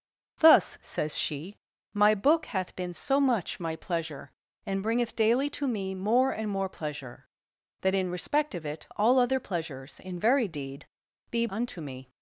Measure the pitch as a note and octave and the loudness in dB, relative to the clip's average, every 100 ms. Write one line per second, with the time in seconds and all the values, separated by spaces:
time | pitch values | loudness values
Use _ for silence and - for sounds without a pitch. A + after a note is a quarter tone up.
0 | _ _ _ _ D#4+ A#3+ - - - - | _ _ _ _ 8 8 4 -12 -8 -4
1 | D#3 - - C#3+ E3+ - _ _ _ G3+ | -2 -2 -4 -6 -8 -14 _ _ _ 2
2 | G#3 G#3 C4+ E4 - F#3+ F#3 - F3+ F3 | 2 4 4 2 0 -4 -4 -6 -6 -6
3 | - C#4 C4+ A3 - - E3 D#3+ - E3+ | 0 2 4 2 -2 -6 -4 -6 -2 -2
4 | D#3 C#3 C#3+ _ _ _ - G3 G#3 A#3 | -2 -10 -12 _ _ _ -4 -2 0 0
5 | A#3 - A3 B3 C#4+ - C#4 A3 F#3+ F#3+ | 0 2 2 4 0 -2 -2 -2 -2 -2
6 | G3 A#3+ C4 - G#3+ G3 F#3+ - D3+ C#3+ | 0 2 2 -2 -2 -2 -4 -4 -6 -4
7 | B2+ B2 _ _ _ _ _ _ F#3+ F#3+ | -10 -12 _ _ _ _ _ _ 0 0
8 | F#3 F3 - D4 D4+ F3 D3+ D3+ - - | 0 -4 0 0 0 -4 -4 -6 -10 0
9 | A3 C4 A#3+ C4 C4 F3 D#3+ C3+ C3+ - | 4 4 4 0 0 -4 -4 -10 -10 -12
10 | F#3+ F3+ G#3+ C#4 G#3 D#3 C3+ C#3 - _ | -8 0 2 2 0 -4 -6 -8 -14 _
11 | _ _ _ A#3 A#3 G3+ A#3+ - D3 C3 | _ _ _ -2 0 -2 -4 -4 -8 -8
12 | C3 _ | -12 _